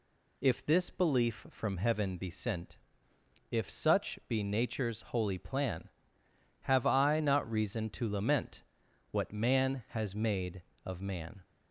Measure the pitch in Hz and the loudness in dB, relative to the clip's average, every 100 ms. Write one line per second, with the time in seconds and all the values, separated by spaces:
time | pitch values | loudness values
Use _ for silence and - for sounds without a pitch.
0 | _ _ _ _ 135 120 - 170 - - | _ _ _ _ 0 0 2 2 2 0
1 | 175 131 120 - 160 - 104 92 117 107 | 2 4 2 -2 -16 -4 -2 0 0 2
2 | 98 92 90 - 123 87 90 - _ _ | 0 -2 -4 -4 -2 -4 -6 -16 _ _
3 | _ _ _ - _ 113 - - 156 165 | _ _ _ -20 _ -2 -2 0 2 2
4 | - - _ 110 101 104 123 - 120 110 | 0 -12 _ -2 0 0 0 -2 -4 -4
5 | - 120 107 92 - 135 135 82 98 _ | -4 0 0 -2 -4 -2 -2 -4 -8 _
6 | _ _ _ _ _ _ - 131 127 131 | _ _ _ _ _ _ 0 2 4 2
7 | 143 156 151 139 - 110 107 113 110 - | 2 2 2 2 2 0 0 -2 -4 -2
8 | 113 101 110 143 - - _ _ _ _ | 0 0 2 2 0 -14 _ _ _ _
9 | _ 104 95 104 117 131 131 135 - 113 | _ -2 -2 0 2 2 2 -2 -4 -4
10 | 104 104 110 98 90 92 - _ - 87 | -2 0 0 0 -2 -6 -14 _ -8 -4
11 | 98 92 80 95 - _ _ | -4 -4 -6 -10 -20 _ _